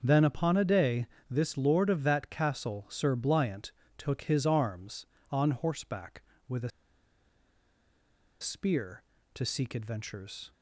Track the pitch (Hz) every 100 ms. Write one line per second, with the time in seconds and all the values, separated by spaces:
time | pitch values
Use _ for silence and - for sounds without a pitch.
0 | 120 151 151 - 170 185 190 196 139 120
1 | 117 - _ 127 160 - 135 165 196 175
2 | 139 147 - - 156 131 120 104 - -
3 | 143 123 131 156 123 98 - _ _ -
4 | - 135 - 151 143 156 117 90 98 -
5 | - _ _ 139 147 135 160 151 - 101
6 | 85 - _ _ - 127 120 _ _ _
7 | _ _ _ _ _ _ _ _ _ _
8 | _ _ _ _ - - 196 160 92 -
9 | _ _ _ - 127 - 127 120 110 110
10 | - 104 95 - - _